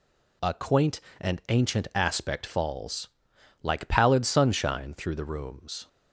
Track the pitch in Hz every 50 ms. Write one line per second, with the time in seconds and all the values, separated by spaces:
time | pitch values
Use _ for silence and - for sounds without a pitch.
0 | _ _ _ _ _ _ _ _ - 90 - _ - - 135 139 151 151 - -
1 | _ - - - - 95 92 - _ - 113 123 123 - - 113 92 - - 98
2 | 92 85 - - - 92 - - - - - 90 80 76 67 60 53 - - -
3 | - _ _ _ _ _ _ _ _ _ _ _ - 80 80 78 - _ - -
4 | 113 123 131 131 120 - - 151 143 127 101 - - 76 65 65 67 69 73 -
5 | - 90 78 76 73 73 78 76 69 65 67 65 - - - - - _ _ _
6 | _ _